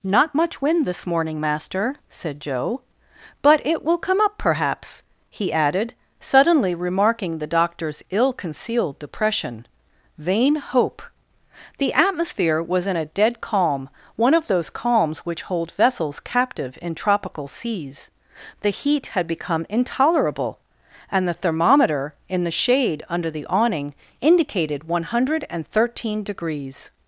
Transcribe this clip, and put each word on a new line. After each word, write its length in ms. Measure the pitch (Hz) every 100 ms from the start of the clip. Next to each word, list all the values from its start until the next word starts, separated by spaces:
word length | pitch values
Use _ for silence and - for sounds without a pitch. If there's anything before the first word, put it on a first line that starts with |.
"Not 300 | 190 202 302
much 300 | 285 330 -
wind 240 | 285 339 214
this 180 | 175
morning, 340 | - 170 160 156
master," 600 | 151 151 - 190 226 285 _
said 300 | - 160 143
Joe; 420 | 147 127 147 254 _ _ _ - - _
"but 200 | 285 302
it 200 | - 330
will 160 | 302 339
come 200 | 349 381
up, 200 | 415 -
perhaps," 640 | 180 151 147 - - - _ _ _
he 240 | - 196
added, 400 | 160 147 180 226 _ _ _
suddenly 540 | - 269 294 330 190
remarking 640 | 170 180 185 208 226 180 160
the 80 |
doctor's 560 | 151 165 170 - 160 147 -
ill 240 | 196 262
concealed 640 | 254 170 151 - 233 170 139
depression. 680 | 147 - 214 214 135 113 - _ _ _ _ -
Vain 380 | 156 202 269
hope! 480 | 302 - 262 185 - - _ _ _ _ - - -
The 160 | -
atmosphere 720 | - 370 320 339 - 170 156
was 240 | 165 180 185
in 80 |
a 100 | 175
dead 360 | 156 - 214 240
calm, 480 | - 202 170 139 135 _ -
one 180 | - 240
of 140 | 320 -
those 240 | 185 160
calms 480 | - 240 233 156 156
which 240 | - 165
hold 280 | - 180 165
vessels 460 | - 240 - 156 147
captive 600 | - 247 254 - 131 -
in 140 | 170
tropical 520 | 160 - 202 - - 143
seas. 640 | - 233 214 139 139 - _ _ - - -
The 100 | 208
heat 360 | - 285 294 -
had 200 | 196 165
become 400 | 165 - 165 165
intolerable; 880 | 220 247 - 285 339 170 147 120 - _ _ _ - -
and 160 | 190 185
the 120 | 165
thermometer, 760 | 180 160 175 285 220 147 143 _ _
in 160 | 185
the 60 | 170
shade 540 | - - 262 240 147 -
under 220 | 175 165
the 160 | 151
awning, 480 | - 196 233 165 143 - _ _
indicated 680 | 294 349 294 202 156 143 160
one 160 | 170
hundred 420 | 160 233 262 311 -
and 200 | 170 156
thirteen 540 | 214 233 - 226 214
degrees. 680 | 202 196 165 151 135 131 - _